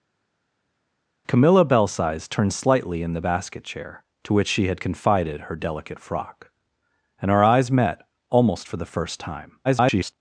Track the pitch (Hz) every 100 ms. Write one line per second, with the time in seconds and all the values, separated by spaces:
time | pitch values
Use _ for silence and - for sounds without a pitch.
0 | _ _ _ _ _ _ _ _ _ _
1 | _ _ - 123 147 190 151 123 101 -
2 | 82 80 - - 98 - 131 131 90 85
3 | 85 82 87 87 - - - 78 78 -
4 | _ _ - 104 95 - 92 90 92 85
5 | 117 98 80 76 - 82 82 78 - -
6 | - 85 - - - _ _ _ _ _
7 | _ _ 98 101 107 127 120 127 104 -
8 | _ _ _ 123 117 87 - 85 90 -
9 | 82 - - 76 78 _ 131 123 127 104
10 | - _